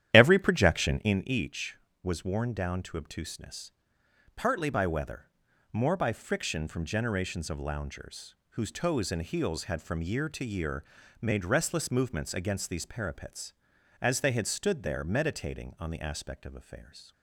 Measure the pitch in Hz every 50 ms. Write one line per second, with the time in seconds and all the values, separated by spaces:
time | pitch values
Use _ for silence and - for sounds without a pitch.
0 | _ _ - 110 120 151 190 196 - - 180 - 101 82 - - - 80 69 -
1 | - 104 101 95 - - 131 117 73 64 - - - - - - _ _ _ _
2 | - 90 87 - - 95 92 107 117 123 110 101 92 90 90 92 87 - - 80
3 | 76 - - 85 80 - - - - - - - - - _ _ _ _ _ _
4 | _ _ _ _ _ - _ - - 233 269 196 156 147 127 110 95 87 80 78
5 | 69 - 57 - - _ _ _ _ _ _ _ _ _ - 107 123 147 190 180
6 | 160 120 104 - - - 104 98 - - - 82 78 80 - 87 85 82 - 107
7 | 117 120 104 92 92 - - 87 78 - 80 73 69 73 73 73 73 69 - -
8 | - - - - - - - _ _ _ _ - 107 - - - - 175 165 127
9 | 95 - 98 82 87 - - 175 147 95 80 78 - - 87 78 - - 87 82
10 | 82 87 110 131 151 156 - - 143 117 101 92 80 76 67 69 - - - -
11 | - - - - - 110 107 104 90 87 120 160 165 - - 165 - - 123 123
12 | 113 - - 78 71 - - 95 87 104 98 95 - - 92 80 - - - -
13 | 107 87 - - - - - - - - _ _ _ _ _ _ _ _ _ _
14 | - 120 131 - - 139 117 120 98 - - - - 202 196 139 90 80 67 65
15 | 73 82 101 135 151 143 - - - 73 67 - 60 62 - - 82 80 82 -
16 | - 76 73 - - - 67 - - 71 67 65 - - - - - - - -
17 | - - _ _